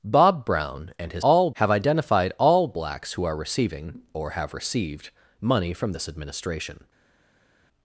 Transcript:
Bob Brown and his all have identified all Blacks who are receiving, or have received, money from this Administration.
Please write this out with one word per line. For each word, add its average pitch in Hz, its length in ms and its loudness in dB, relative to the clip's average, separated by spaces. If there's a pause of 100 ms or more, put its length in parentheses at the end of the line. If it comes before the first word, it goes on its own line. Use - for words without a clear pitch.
Bob 151 420 6
Brown 76 520 -2
and 85 140 -6
his - 140 -4
all 165 320 6
have 107 140 2
identified 104 680 2
all 139 280 6
Blacks 78 460 -8
who 92 100 -4
are 80 120 -2
receiving, 78 680 -4 (120)
or 76 180 -6
have - 220 -6
received, 73 580 -6 (280)
money 101 340 0
from 101 200 -4
this 82 160 -8
Administration. 76 760 -10 (1000)